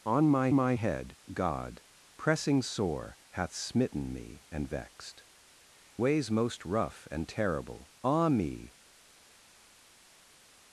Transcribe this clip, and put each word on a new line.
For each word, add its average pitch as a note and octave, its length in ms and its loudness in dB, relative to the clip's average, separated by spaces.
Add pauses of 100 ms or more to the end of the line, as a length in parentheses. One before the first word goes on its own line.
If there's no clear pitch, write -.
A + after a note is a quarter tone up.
On C3+ 220 4
my C3 240 4
my B2+ 220 4
head, D2+ 440 -2 (180)
God, C2 480 -2 (340)
pressing D3+ 460 2
sore, C#2+ 560 -2 (120)
hath F2+ 220 -4
smitten D2+ 580 -2
me A#1 400 -12
and D2+ 160 -4
vexed. - 560 -10 (760)
Ways C3+ 280 2
most A2+ 360 0
rough F2+ 480 -2
and D#2+ 160 -2
terrible, C2+ 640 -4 (100)
(Ah D#3 260 2
me C#2 480 0 (2000)